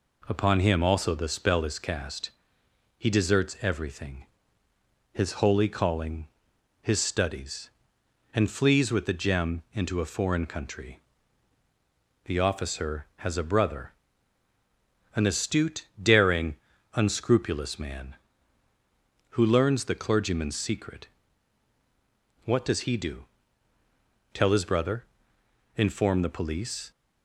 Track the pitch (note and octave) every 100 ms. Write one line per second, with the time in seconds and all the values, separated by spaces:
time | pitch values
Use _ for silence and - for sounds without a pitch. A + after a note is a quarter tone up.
0 | _ _ - - G2 F#2+ G2+ F2+ F2 F#2+
1 | - D#2+ E2 - G2 F2 D#2 - - D#2
2 | C#2 - - _ _ _ _ _ _ _
3 | A#2 G#2 F2 G2+ F2+ - G2+ D#2+ D2+ -
4 | C#2 C2+ - _ _ _ _ _ _ _
5 | _ - F#2+ - G#2 G2+ G#2 - F#2 E2
6 | D#2+ D#2+ D2+ _ _ _ _ _ - G#2
7 | - - F2 C#2 C2+ - - _ _ _
8 | _ _ _ A#2 G#2 - C#3 C#3 A#2+ A2
9 | F#2+ F2 G2 F#2 E2 E2+ - A2 F2 F2+
10 | D#2+ - F#2+ F2 D#2+ D#2 C#2+ - C2 C2+
11 | _ _ _ _ _ _ _ _ _ _
12 | _ _ - F2+ F#2+ - F2+ - D#2 D2+
13 | - _ F#2 E2+ D#2+ G#2 F#2+ C#2+ B1+ _
14 | _ _ _ _ _ _ _ _ _ _
15 | _ - G2+ - - D#3 D#3 - - -
16 | F#2+ A2 F#2+ F2 E2 D2+ _ _ _ -
17 | G#2 - - A#2 - D2+ D2 - D2 C2+
18 | C2+ - _ _ _ _ _ _ _ _
19 | _ _ _ - A2+ B2 C3+ C3+ - F#2
20 | - G#2+ G2 E2 D2+ - - A2 - -
21 | - _ _ _ _ _ _ _ _ _
22 | _ _ _ _ - B2 - A2 - A#2+
23 | D#2+ D2 - _ _ _ _ _ _ _
24 | _ _ _ - G2+ G#2 F2 F2 D#2+ A#2+
25 | - _ _ _ _ _ _ - G#2 -
26 | G#2 F#2 F2 - E2 E2 A#2+ - - _
27 | _ _